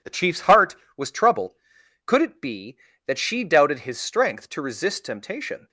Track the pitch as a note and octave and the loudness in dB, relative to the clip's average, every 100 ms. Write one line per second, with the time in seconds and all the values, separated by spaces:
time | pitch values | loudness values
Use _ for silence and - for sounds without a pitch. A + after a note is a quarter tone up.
0 | - - F3+ D#3+ - G#3+ F#3 - _ - | -10 -4 -4 -2 6 6 6 -2 _ -10
1 | C#3 - A3+ A2+ F#2 _ _ _ _ _ | -10 2 2 2 -6 _ _ _ _ _
2 | - C4 D#4 _ C3+ G2+ G#2 - _ _ | 0 2 2 _ -10 -8 -12 -18 _ _
3 | - C3+ - A#3+ G3 D#3 D3 C3+ C3 A#2+ | -6 -4 -4 -4 2 4 4 0 -8 -10
4 | - G#3+ B3 A2 - - C3+ A2+ F#3+ F#3+ | -4 -2 -2 -4 -12 -8 -8 -4 -4 -4
5 | - G#2+ - B3 - - _ | -10 -10 -10 -10 -10 -12 _